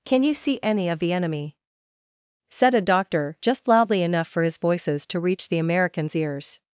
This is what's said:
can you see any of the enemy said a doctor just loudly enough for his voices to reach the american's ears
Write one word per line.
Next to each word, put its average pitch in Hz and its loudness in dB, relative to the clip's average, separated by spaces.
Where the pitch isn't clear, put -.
can 262 2
you 302 2
see 277 -2
any 208 0
of 165 -4
the 170 0
enemy 156 -4
said 254 2
a 233 2
doctor 170 0
just - 0
loudly 226 4
enough 170 0
for 165 -2
his 165 -2
voices 170 -2
to 180 -4
reach 180 -2
the 170 0
american's 165 0
ears 147 -4